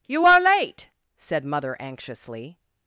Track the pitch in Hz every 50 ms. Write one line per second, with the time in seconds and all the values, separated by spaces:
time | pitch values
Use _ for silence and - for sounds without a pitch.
0 | _ - 269 311 339 349 359 359 359 381 392 403 269 - - - - _ _ _
1 | _ _ _ _ - - 170 151 135 139 147 147 135 131 127 - 131 135 131 -
2 | - - 120 - - - 117 113 117 151 175 _ _ _ _ _ _